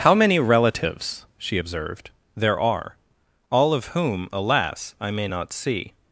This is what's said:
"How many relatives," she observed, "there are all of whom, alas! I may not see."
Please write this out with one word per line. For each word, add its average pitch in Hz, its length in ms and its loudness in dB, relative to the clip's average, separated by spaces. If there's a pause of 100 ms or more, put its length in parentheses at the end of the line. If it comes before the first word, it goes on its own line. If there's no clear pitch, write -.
"How 170 140 6
many 208 240 4
relatives," 117 880 0 (100)
she - 220 -4
observed, 85 540 -6 (220)
"there 107 240 0
are 101 400 -2 (540)
all 139 220 4
of 131 140 -2
whom, 110 440 -2
alas! 98 720 -2
I 104 100 -6
may 104 160 -4
not 90 260 -6
see." - 440 -6 (160)